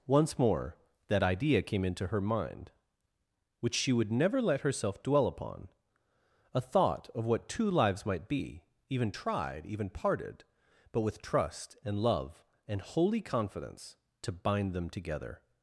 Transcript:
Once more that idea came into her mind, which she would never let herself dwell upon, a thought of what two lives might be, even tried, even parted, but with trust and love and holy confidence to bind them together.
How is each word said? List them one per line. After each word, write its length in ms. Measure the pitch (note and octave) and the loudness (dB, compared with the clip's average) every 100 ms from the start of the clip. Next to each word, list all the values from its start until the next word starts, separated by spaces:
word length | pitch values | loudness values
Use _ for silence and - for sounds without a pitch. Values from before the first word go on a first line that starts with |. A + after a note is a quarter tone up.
| - | 4
Once 320 | C#3 D#3+ - | 4 4 4
more 380 | A#2+ D#2 B1 - _ _ _ | 4 4 -2 -12 _ _ _
that 160 | G2+ | 2
idea 380 | F#2+ F#2 D3 A2+ | 4 2 2 2
came 240 | - G#2 | 2 0
into 220 | F#2 F2+ F#2 | 0 -2 -2
her 140 | G#2+ | -2
mind, 500 | G2 A2 C#2+ G1+ - _ _ _ _ _ _ _ _ _ | 0 -2 -4 -8 -16 _ _ _ _ _ _ _ _ _
which 160 | A#2+ | -2
she 180 | - - | 0 2
would 180 | A#2+ G#2+ | 2 2
never 300 | A#2 F3+ C4 | 2 2 2
let 200 | A3 C3+ | 2 2
herself 420 | C#3+ - G#2 - | 0 0 -2 -2
dwell 240 | - C#3+ G#2+ | 2 4 2
upon, 400 | - A1 G1+ - _ _ _ _ _ _ _ _ | -2 -10 -10 -14 _ _ _ _ _ _ _ _
a 80 | B2+ | -4
thought 480 | - G3 C#3+ D2 - | 2 4 4 0 -6
of 120 | B2+ | -4
what 240 | A#2 A2 - | 0 0 0
two 200 | - G#3+ | -2 2
lives 360 | E3+ G#2+ F#2+ | 4 4 2
might 220 | G#2+ F2+ - | -2 -4 -2
be, 380 | F#2+ B1+ E2+ _ _ _ | -4 -4 -12 _ _ _
even 220 | C3 A2+ | -2 -2
tried, 560 | - - F#3+ C#2+ C#2 | -2 -4 -4 -4 -6
even 240 | E2+ G#2 G2 | -8 -6 -6
parted, 540 | - G3+ C3+ - - - _ _ _ _ | -2 0 0 -4 -12 -20 _ _ _ _
but 100 | A#2 | -2
with 200 | A2 - | 0 -4
trust 540 | - C#3+ E2 - - - | -2 0 0 -6 -18 -10
and 180 | G#2 G2+ | -4 0
love 440 | A#2 F2+ C2+ - _ _ - | 2 0 -2 -12 _ _ -8
and 140 | G2+ | -8
holy 400 | - D#3+ F3+ A3+ | -4 0 2 0
confidence 760 | - B2 G#2 - B1 G1+ - - _ _ | -2 -2 -2 -6 -12 -14 -20 -20 _ _
to 100 | - | -8
bind 420 | F2 G#2+ G2+ G2 | -4 0 0 0
them 160 | F2+ E2+ | -2 -4
together. 520 | G#2 E2+ D2 A#1+ - _ _ | -6 -6 -6 -8 -14 _ _